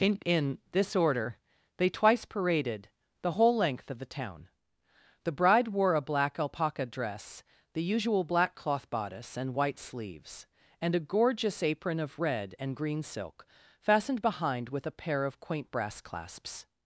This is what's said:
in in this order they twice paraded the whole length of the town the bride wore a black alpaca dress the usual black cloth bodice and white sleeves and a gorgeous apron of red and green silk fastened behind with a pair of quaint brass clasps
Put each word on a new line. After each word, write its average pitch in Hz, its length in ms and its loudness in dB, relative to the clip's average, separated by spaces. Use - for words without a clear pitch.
in 196 240 2
in 151 320 2
this 190 240 0
order 127 420 2
they 185 100 2
twice 220 380 4
paraded 151 640 -2
the 175 120 -2
whole 226 220 6
length 151 360 0
of 120 80 -8
the 127 140 -12
town 95 360 -8
the 170 60 0
bride 190 360 6
wore 196 260 2
a 151 80 4
black 143 380 0
alpaca 151 480 -2
dress 110 560 -8
the 160 100 -2
usual 202 400 2
black 175 320 2
cloth 143 340 -2
bodice 107 480 -6
and 131 160 -2
white 143 240 0
sleeves - 720 -12
and 170 140 2
a 165 120 0
gorgeous 220 540 2
apron 160 380 0
of 151 180 -4
red 117 400 -2
and 135 180 -4
green 151 280 -4
silk - 420 -10
fastened 214 440 2
behind 135 460 0
with 135 180 -4
a - 100 -6
pair 143 260 -2
of 139 160 -4
quaint 151 300 -6
brass 107 320 -4
clasps - 640 -12